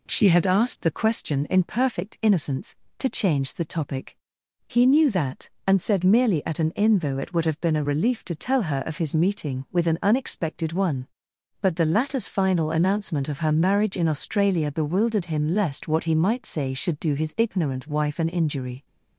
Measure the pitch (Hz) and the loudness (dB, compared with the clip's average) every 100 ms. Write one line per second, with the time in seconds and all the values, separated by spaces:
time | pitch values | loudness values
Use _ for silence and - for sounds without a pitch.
0 | - - 202 170 185 190 240 - 165 - | -6 2 4 4 4 2 0 -2 -4 0
1 | 220 226 - 139 143 185 - 233 254 - | -2 -2 -2 -2 2 0 0 0 -2 -2
2 | - - 220 185 - 135 - - - _ | -8 -2 0 2 0 -4 -6 -12 -20 _
3 | 254 - 190 143 135 - 165 165 147 135 | -4 0 0 0 -2 -4 -4 -4 -4 -6
4 | - _ _ _ _ _ _ 240 247 294 | -8 _ _ _ _ _ _ 2 4 4
5 | 302 190 135 - - _ - 190 - 196 | 4 2 -2 -4 -16 _ 0 0 2 2
6 | 185 226 247 165 - 160 160 - 214 208 | 4 4 2 0 -2 -2 -2 0 2 2
7 | 151 135 - 170 165 151 170 156 143 143 | 0 -2 -2 0 0 0 0 0 0 0
8 | 226 240 - 160 - 262 170 139 - 156 | 0 -2 -6 -8 -2 0 0 -2 -4 -4
9 | 156 156 180 202 147 131 - 180 165 160 | -2 2 0 0 -4 -6 -2 -2 0 0
10 | 196 254 - - 160 - 160 170 190 135 | 2 0 -2 -4 -6 -4 -4 0 0 -2
11 | 127 _ _ _ _ _ 185 165 156 185 | -6 _ _ _ _ _ -2 2 2 2
12 | 277 262 - - 190 180 156 160 185 208 | 0 -4 -4 0 2 2 0 2 2 0
13 | - 147 139 143 160 151 185 202 208 185 | -2 -4 -2 -2 0 2 2 2 0 0
14 | 165 147 - 202 202 180 151 156 147 180 | -2 -2 -2 0 0 0 -2 -2 -2 0
15 | 233 208 165 156 151 196 170 135 - 156 | 0 -2 -2 -2 0 0 0 -4 -2 -2
16 | 165 160 180 240 - 156 135 131 - 151 | 0 2 2 0 -4 -4 -2 -2 -4 -2
17 | 165 143 156 - 226 185 151 131 151 147 | -2 -2 -2 -2 -2 0 0 -2 -4 -2
18 | 147 - 160 175 156 139 127 127 _ _ | -2 0 -2 0 -2 -2 -6 -10 _ _
19 | _ | _